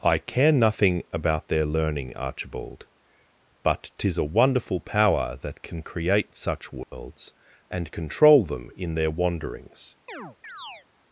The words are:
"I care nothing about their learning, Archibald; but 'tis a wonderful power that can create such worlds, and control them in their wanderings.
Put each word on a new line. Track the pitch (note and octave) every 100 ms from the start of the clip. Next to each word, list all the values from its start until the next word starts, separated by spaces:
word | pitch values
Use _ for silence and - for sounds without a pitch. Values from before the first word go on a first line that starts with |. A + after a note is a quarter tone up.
"I | E2+ E2
care | - - D3
nothing | D3 A2+ - G2 F2 -
about | E2 D#2+ D#2 -
their | D#2
learning, | D2+ D#2+ D#2 D2 B1+
Archibald; | G1+ C2+ - - B1+ A#1 A#1+ - _ _ _ _ _ _ _
but | E2 D2 - -
'tis | G#2 E2+
a | D#2
wonderful | F#2 C3+ B2+ - B2
power | - G#2 G#2+ D#2 B1 C2
that | D2+ -
can | - E2
create | - F2 E2+ G2+ -
such | - - D#2 -
worlds, | C2 - B1+ B1 - - _ _ _ _
and | F#2 E2+
control | - D#2 - D3+ D3
them | E2 C2 A#1 -
in | F2
their | D#2+ D#2
wanderings. | D#2+ F2 E2+ D2 A#1+ - - - _ - C5+ F4+ - - C6+ B5 E5+ _ _ _